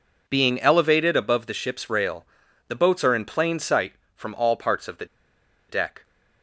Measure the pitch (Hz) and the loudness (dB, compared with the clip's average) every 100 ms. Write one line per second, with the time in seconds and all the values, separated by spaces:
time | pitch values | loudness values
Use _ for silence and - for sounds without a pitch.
0 | _ _ _ 135 131 127 131 170 151 156 | _ _ _ 0 2 2 4 4 4 2
1 | 165 147 104 120 113 - 139 127 - 107 | 4 0 0 -2 -2 -8 -8 -8 -4 -2
2 | 95 82 _ _ _ _ _ 123 180 180 | -2 -6 _ _ _ _ _ 0 2 2
3 | 131 120 107 - 165 165 - 127 95 _ | 0 0 -2 -2 -2 -4 0 0 -2 _
4 | _ _ 110 104 117 117 120 101 - 87 | _ _ -12 -2 0 0 -2 -2 -6 -12
5 | - _ _ _ _ _ _ 101 82 - | -14 _ _ _ _ _ _ -4 -4 -8
6 | _ _ _ _ | _ _ _ _